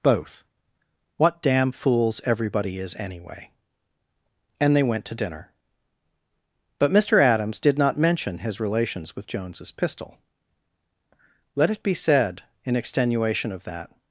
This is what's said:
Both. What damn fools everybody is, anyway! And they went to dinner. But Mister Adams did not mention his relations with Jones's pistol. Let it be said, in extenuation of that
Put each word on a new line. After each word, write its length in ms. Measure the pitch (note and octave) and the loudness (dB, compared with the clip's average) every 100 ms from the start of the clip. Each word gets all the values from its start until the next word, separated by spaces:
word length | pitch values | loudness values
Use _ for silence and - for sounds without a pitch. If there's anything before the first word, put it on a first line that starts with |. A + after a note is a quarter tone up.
Both. 400 | C#3+ G#2 - - _ _ _ _ _ _ _ _ | 4 2 -2 -20 _ _ _ _ _ _ _ _
What 260 | E3 - | 2 2
damn 280 | C#3 C3 C3 | 0 2 0
fools 500 | - C3+ A#2+ A2+ - | 0 0 2 0 -2
everybody 540 | - A2+ A2 G#2 G2+ F#2 | -2 0 0 -2 -4 -6
is, 160 | F#2+ | -8
anyway! 560 | - G2 F2+ E2+ - - _ _ _ _ _ _ _ _ _ _ _ | -6 -8 -10 -14 -16 -18 _ _ _ _ _ _ _ _ _ _ _
And 160 | D3 | 2
they 80 | C#3+ | 2
went 220 | C3 A2 | 2 -2
to 100 | - | -6
dinner. 360 | A2+ G2 D#2 - _ _ _ _ _ _ _ _ _ _ _ _ _ | -6 -6 -8 -16 _ _ _ _ _ _ _ _ _ _ _ _ _
But 120 | C#3+ | 2
Mister 280 | F#3+ G#3 G#3 | 2 4 4
Adams 400 | C3+ A2 G#2+ - | 6 4 0 0
did 180 | D3 C#3 | 0 2
not 220 | C#3 C#3+ | 0 2
mention 400 | E3 E3+ - F2+ | 0 0 -4 -6
his 200 | A2 G2+ | -6 -4
relations 560 | G#2+ A2 A#2 F2+ - | -2 0 -2 -4 -10
with 120 | - - | -12 -8
Jones's 440 | G#2 F#2 - F2+ | -8 -8 -10 -12
pistol. 460 | - E3+ - - _ _ _ _ _ _ _ _ _ _ _ _ _ _ | -4 -4 -4 -12 _ _ _ _ _ _ _ _ _ _ _ _ _ _
Let 140 | - E3+ | 0 0
it 140 | G#3+ | 0
be 100 | G3+ | -2
said, 480 | E3+ - C#3+ G#2 F2 _ _ | -2 2 2 2 -4 _ _
in 100 | - | -2
extenuation 760 | B2 - - B2 A#2 A2 G#2+ A2+ | -2 0 0 0 0 0 -2 -4
of 120 | F#2 | -8
that 260 | - E2+ E2+ _ _ | -10 -12 -12 _ _